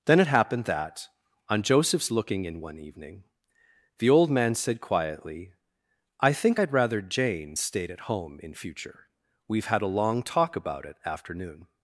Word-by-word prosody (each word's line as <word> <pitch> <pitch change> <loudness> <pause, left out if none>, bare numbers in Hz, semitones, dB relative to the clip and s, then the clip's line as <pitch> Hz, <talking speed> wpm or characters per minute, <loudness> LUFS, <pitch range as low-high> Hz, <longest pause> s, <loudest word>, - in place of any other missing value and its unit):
Then 155 +4 +8
it 190 - +6
happened 120 -2 +2
that, 75 -4 -5 0.4
on 105 0 +1
Joseph's 150 - +3
looking 105 -4 -2
in 85 -1 -10
one 80 -1 -13
evening, 75 +6 -17 0.8
the 120 - +3
old 155 +3 +7
man 120 -3 +2
said 115 0 -2
quietly, 80 +3 -5 0.7
'I 135 +1 +5
think 225 +8 +2
I'd 195 -9 +1
rather 120 -5 +2
Jane 90 - -3
stayed 85 +3 -3
at 90 - -13
home 85 -10 -7
in 80 -2 -14
future. - - -13 0.4
We've 110 0 -2
had - - 0
a 100 - -2
long 110 +5 0
talk 165 +5 0
about - - -7
it - - -16
afternoon. 85 -1 -10
105 Hz, 165 wpm, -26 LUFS, 85-130 Hz, 0.8 s, Then